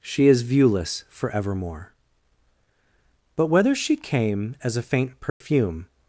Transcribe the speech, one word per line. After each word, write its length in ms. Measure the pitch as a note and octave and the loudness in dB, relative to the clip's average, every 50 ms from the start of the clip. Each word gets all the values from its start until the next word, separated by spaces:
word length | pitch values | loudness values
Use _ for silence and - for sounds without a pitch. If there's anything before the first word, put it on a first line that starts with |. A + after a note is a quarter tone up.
She 260 | _ - - - C#3 | _ -6 0 4 6
is 140 | C#3 C3+ A#2+ | 6 6 4
viewless 640 | A#2+ A#2 C3 C#3 C3+ A#2+ G#2 F#2 E2+ - - - - _ | 2 0 2 4 4 4 4 2 -4 -6 -10 -12 -14 _
forevermore. 840 | _ - - A#2+ - G#2 G2 G2+ G2 F#2+ F2+ E2+ D#2+ D#2 F2+ - _ _ _ _ _ _ _ _ _ _ _ _ _ _ _ _ _ _ _ _ _ _ _ _ _ _ _ _ _ | _ -8 -8 -4 -4 -4 -4 -4 -6 -6 -6 -8 -10 -12 -16 -20 _ _ _ _ _ _ _ _ _ _ _ _ _ _ _ _ _ _ _ _ _ _ _ _ _ _ _ _ _
But 120 | - E3 | -2 0
whether 280 | D#3 D#3+ F#3 G3+ C4 C#4 | 2 4 2 4 2 0
she 200 | - - - D4+ | -2 0 -2 -2
came 600 | D4 - - - B2+ A2+ G#2+ G2+ G2+ G#2 A2+ C3 _ - | -2 -2 -4 -2 0 0 0 -2 -2 -6 -8 -10 _ -6
as 120 | B2 A2 | -4 -4
a 60 | A#2+ | -4
faint 400 | A2+ _ - B2+ B2+ B2+ - _ | -4 _ -2 -2 -2 -2 -6 _
perfume. 680 | - - _ _ - - D3+ C3+ A2+ F#2 D#2+ D#2+ F2+ _ _ _ _ | -10 -10 _ _ -4 0 2 2 2 0 -4 -8 -12 _ _ _ _